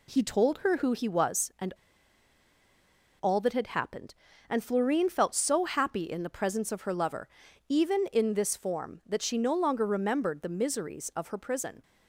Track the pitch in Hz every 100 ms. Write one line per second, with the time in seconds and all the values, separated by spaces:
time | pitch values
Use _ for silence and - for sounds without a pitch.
0 | - 269 214 208 247 311 392 349 262 240
1 | 226 170 147 - - - 190 - _ _
2 | _ _ _ _ _ _ _ _ _ _
3 | _ _ 196 202 226 240 226 165 - -
4 | - - _ - _ 233 - 247 247 311
5 | 359 - 208 - - 294 359 - 277 196
6 | 165 170 170 - 196 214 214 196 202 180
7 | 165 147 - - - - _ 285 330 392
8 | 403 233 220 208 202 - 190 165 - -
9 | - 214 - 233 240 339 330 254 208 202
10 | 196 277 196 151 175 175 269 262 156 -
11 | - - 170 208 - 262 123 - _ _